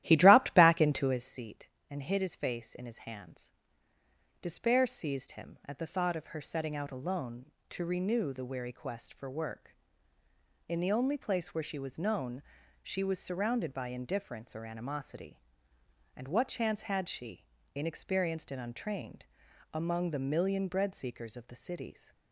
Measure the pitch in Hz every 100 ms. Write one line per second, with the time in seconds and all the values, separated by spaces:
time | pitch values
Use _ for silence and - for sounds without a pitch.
0 | - 156 185 233 - - 165 170 151 139
1 | 135 127 - - 113 - - _ _ 143
2 | 135 196 190 - 139 120 - - 123 113
3 | - 107 92 - - _ _ _ _ _
4 | _ _ _ _ 175 - 233 247 254 -
5 | 151 135 - - - - - 143 160 190
6 | 180 165 - 156 - 165 156 147 143 127
7 | 151 185 127 120 127 _ _ - 170 180
8 | 185 240 156 131 127 131 123 - 131 120
9 | - - 135 139 151 - - _ _ _
10 | _ _ _ _ _ _ - 170 180 220
11 | 262 285 - 185 - 165 151 143 135 -
12 | 202 208 127 127 - - - _ - -
13 | 190 185 - 180 208 240 160 135 123 123
14 | 123 196 - 113 117 113 113 110 123 147
15 | - - 80 - _ _ _ _ _ _
16 | _ - 131 185 262 - 220 214 - 196
17 | 175 - 113 92 _ _ _ 143 160 -
18 | - 190 175 165 - 131 120 117 208 196
19 | 110 - - _ - - - 160 165 175
20 | 180 143 135 156 190 196 190 190 202 -
21 | 127 - 117 123 - - - 175 107 -
22 | - _ _